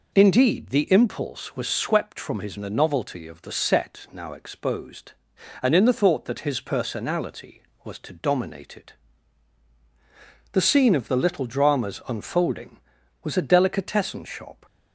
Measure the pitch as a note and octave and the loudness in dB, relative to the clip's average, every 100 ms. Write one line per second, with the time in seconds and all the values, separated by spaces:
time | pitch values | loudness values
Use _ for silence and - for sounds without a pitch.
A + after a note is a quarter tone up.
0 | _ - G3+ E3+ C4 C3 - C#3 D3+ F#3+ | _ 6 6 6 4 2 -2 -2 4 4
1 | A#3 - F2 - - - A#2+ - - G#3+ | 4 0 -8 -8 -12 -8 -6 -6 0 0
2 | - - - A2+ G#2 F#2+ G2+ A2 D#3 C#3+ | 0 -12 -6 -6 -6 -8 -4 0 0 0
3 | - F2 D#2+ E2 - - - F#3+ - - | -4 -12 -14 -14 -10 -6 0 0 0 -16
4 | - F#2 E2 D2 - - C3+ G2+ C2 - | -16 -12 -10 -12 -16 -6 -4 -4 -8 -18
5 | - _ _ _ - - C3 E3 A3+ A#3+ | -20 _ _ _ -20 -4 2 4 4 4
6 | G3 C#3 - A#2 D3 C3 - C3 - A2+ | 2 2 -4 -6 -4 -6 -4 -4 -4 -6
7 | B2 E3 G2 - - _ _ _ G#2+ F#2+ | -4 -4 -6 -10 -20 _ _ _ -14 -14
8 | - F2+ C#3+ C#3 F2+ D2 D2 - - _ | -16 -6 -2 0 -2 -10 -16 -18 -20 _
9 | _ _ _ _ _ _ _ _ _ _ | _ _ _ _ _ _ _ _ _ _
10 | _ _ - _ _ F#3+ - C#4 B3+ D#3 | _ _ -20 _ _ -2 2 4 6 4
11 | - B2+ E3+ - B2 C3 D3 C#3 G2+ - | 2 0 0 -2 -4 2 2 2 -2 -6
12 | - A2+ - F3 F3 E3+ B2 - _ _ | -8 -8 -2 0 0 -2 -8 -20 _ _
13 | _ _ D#3+ F3 C#3 F3+ F#3 G3 - G#3+ | _ _ -4 -4 4 4 4 -2 -2 -4
14 | - G#2 D2+ - - - _ _ _ | -4 -10 -12 -14 -14 -18 _ _ _